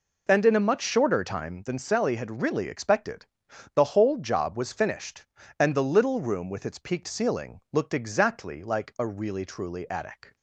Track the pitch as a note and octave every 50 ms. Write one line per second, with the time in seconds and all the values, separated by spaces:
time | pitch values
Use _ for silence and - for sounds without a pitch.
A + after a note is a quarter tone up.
0 | _ _ _ _ _ - G3 G3+ G3+ A3+ A3 G#3+ G3+ G#3 - - - - - A3+
1 | C4+ C#4 E3+ A2+ F#2 - G#2 E2+ D#2 E2 F2 F2+ G2 - B2+ C3 - - G#3 A#3+
2 | A3 D3 A#2+ A2 B2 G#2+ A2 A#2+ G3 D#4 - B2 F#2 C2 - - - - G3+ A3
3 | _ - D#2+ - - _ _ _ _ _ - - - - _ - C#3+ - - G3+
4 | A3 C4 D#4 B3 C3+ G#2+ - D#2+ D2+ D#2+ F#2+ A#2 B2+ - - - G#3+ F#3+ G2 -
5 | - - - - _ _ _ _ - - - _ D3 D3+ C#3+ C#3 C3+ C3+ D#3 G#3
6 | A#3+ C4+ C4 A#3+ D3 A#2 G#2 F2+ F2+ F#2 G2 - - A2+ - - _ - F3+ E3+
7 | _ - - - A3+ A#3+ D#3 E2 C#2+ B1+ - - _ _ - D3+ D3+ _ - C#3
8 | A#2 G#2+ G#2 C3+ G3+ A3+ A3+ - - F2 D2 D2 F#2 A2+ A2 A2 G#2 - _ -
9 | A#2+ A2+ G2+ G2 A2 G#2 F#2+ F#2+ F#2+ - - - G2 F2 F2 F2+ - - F#2 E2
10 | D#2 - - _ - - _ _